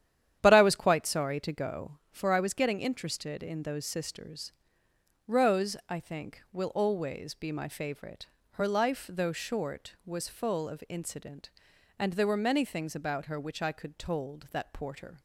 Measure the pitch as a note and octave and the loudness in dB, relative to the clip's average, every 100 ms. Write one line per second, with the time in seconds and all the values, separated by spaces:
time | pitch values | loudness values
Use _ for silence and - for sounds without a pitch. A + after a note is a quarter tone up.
0 | _ _ _ _ G3+ G#3+ G3+ - G3 D#3+ | _ _ _ _ 10 12 10 6 4 4
1 | - E3 C#3 C#3+ E3 D3 C3+ D#2+ - D3 | 2 -2 -2 -2 -4 -6 -6 -6 -10 -16
2 | _ - G3 F#3 F#3+ - C4 G#3 C4 B3+ | _ -4 2 4 2 0 0 2 -2 -4
3 | E3 - D3+ D3 E3 D#3+ D3+ D3 - E3 | -6 -6 -6 -8 -6 -6 -4 -6 -4 -6
4 | D#3 - - D#3 - _ _ _ _ _ | -6 -10 -14 -12 -14 _ _ _ _ _
5 | _ _ - A#3+ B3 F#3+ G3+ G3+ - F3 | _ _ 0 4 6 4 0 -6 -6 -8
6 | - D#3+ - - _ F#3 F#3 - G#3 G3 | -6 -10 -10 -16 _ -4 -2 2 2 2
7 | C#3+ - D#3 - D#3+ D3+ D3 - D3 C#3+ | -4 -6 -12 -8 -6 -4 -6 -6 -6 -6
8 | - - - _ _ - G3+ G#3 A#3+ C4+ | -12 -14 -18 _ _ -2 0 4 2 0
9 | - F#3 F3 D#3+ - A#3 D3 C#3 - _ | -6 -2 -2 -2 -4 -2 -2 -6 -14 _
10 | - E3+ - - A#3 F3 D#3 D3+ - E3+ | -8 -6 -6 -4 -2 0 -2 -8 -8 -8
11 | E3 - D3+ C#3+ - _ _ _ _ - | -8 -10 -12 -16 -20 _ _ _ _ -4
12 | G3 F3+ G#3 G#3 A3+ C#4+ B3+ E3+ D#3+ D#3 | -2 2 2 2 2 2 0 -4 -6 -4
13 | D3+ C#3+ C#3+ D3+ D3 - D#3+ - D3+ - | -4 -4 -4 -6 -6 -4 -4 -4 -12 -10
14 | - D#3+ C3+ D3+ D3+ C#3+ - - C#3+ C#3 | -4 -4 -4 -12 -8 -6 -6 -8 -8 -10
15 | - D3+ | -16 -16